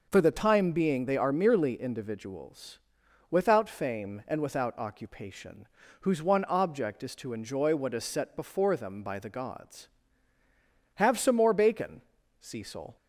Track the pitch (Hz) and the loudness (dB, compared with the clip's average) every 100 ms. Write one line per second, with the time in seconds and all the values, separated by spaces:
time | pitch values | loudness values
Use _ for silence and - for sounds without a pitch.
0 | _ 196 160 - 214 214 185 160 160 131 | _ 4 4 2 2 4 4 2 0 0
1 | 127 135 131 147 208 226 147 113 127 113 | 0 0 0 2 4 4 2 -2 -6 -6
2 | 104 104 98 92 67 - - - _ _ | -6 -8 -8 -12 -14 -18 -20 -20 _ _
3 | _ _ _ 170 208 214 220 - 143 110 | _ _ _ 0 6 4 4 -4 -4 -4
4 | 101 101 - 156 143 143 120 - 110 - | -8 -10 -6 -4 -2 -2 -4 -4 -10 -8
5 | 113 - 101 - 92 101 104 _ - - | -16 -12 -14 -14 -18 -18 -20 _ -20 -6
6 | 190 165 165 196 196 175 185 139 107 - | -2 0 2 2 2 0 0 -2 -6 -4
7 | 131 - 135 113 113 135 151 160 131 113 | -12 -10 -8 -8 -6 0 2 2 0 -4
8 | - 156 135 - 151 - 196 165 101 101 | -4 -4 -6 -8 -6 0 0 0 -4 -10
9 | 101 98 107 123 123 - - - - _ | -8 -8 -8 -8 -8 -10 -16 -20 -20 _
10 | _ _ _ _ _ _ _ _ _ - | _ _ _ _ _ _ _ _ _ 2
11 | 214 233 - 233 226 202 214 220 - - | 2 4 2 4 4 6 4 2 -10 -10
12 | _ _ _ _ - 113 98 - 76 - | _ _ _ _ -14 -12 -10 -12 -14 -18